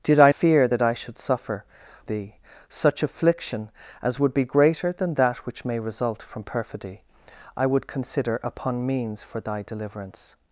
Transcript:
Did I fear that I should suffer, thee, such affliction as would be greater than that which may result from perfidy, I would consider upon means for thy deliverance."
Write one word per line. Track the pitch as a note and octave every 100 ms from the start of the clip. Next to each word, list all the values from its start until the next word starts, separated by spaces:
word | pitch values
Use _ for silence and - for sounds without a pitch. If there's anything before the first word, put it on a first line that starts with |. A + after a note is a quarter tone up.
Did | - D3
I | C#3+
fear | C#3+ E3+ D#3 B2
that | A#2+
I | A#2
should | A#2 - A#2
suffer, | - B2+ - G2+ _ - - -
thee, | - G#2+ G2+ _ _ - _
such | - D3+ -
affliction | D3 - E3+ E3+ - A2 G#2+ _ - -
as | B2 B2+
would | C#3
be | C3+
greater | B2+ C#3+ D3+ E3 F3+
than | F3 F3+
that | C#3 B2+ A#2+
which | - -
may | B2 A#2
result | A2 G#2+ A#2+ A2
from | - B2
perfidy, | - A#2+ A2 G#2+ G2 F#2+ _ _ - - -
I | - C3
would | C3+
consider | - C3+ B2 - A#2+ A2+
upon | B2 - C3 B2 B2+
means | C3+ A2+ G#2+
for | - A2+
thy | A2 G#2+
deliverance." | G#2 G#2+ G#2+ G#2 F#2+ - - - _